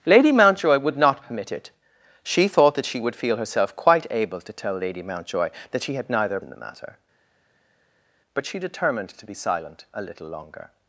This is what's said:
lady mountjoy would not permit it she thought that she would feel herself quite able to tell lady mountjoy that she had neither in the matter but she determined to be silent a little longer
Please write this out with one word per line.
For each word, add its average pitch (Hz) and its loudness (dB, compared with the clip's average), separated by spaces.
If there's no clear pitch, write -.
lady 262 8
mountjoy 190 4
would 139 -2
not 143 4
permit 110 -10
it - -10
she - 2
thought 147 6
that 135 -4
she - -6
would 117 -4
feel 117 -2
herself 107 -2
quite - 2
able 92 -4
to - -16
tell 101 -6
lady 92 -6
mountjoy 87 -4
that 127 -4
she 143 -6
had 131 -8
neither 104 -2
in 65 -18
the 55 -18
matter - -16
but 165 -6
she - -10
determined 156 -4
to - -20
be 104 -14
silent 82 -6
a 104 -8
little 85 -14
longer 78 -16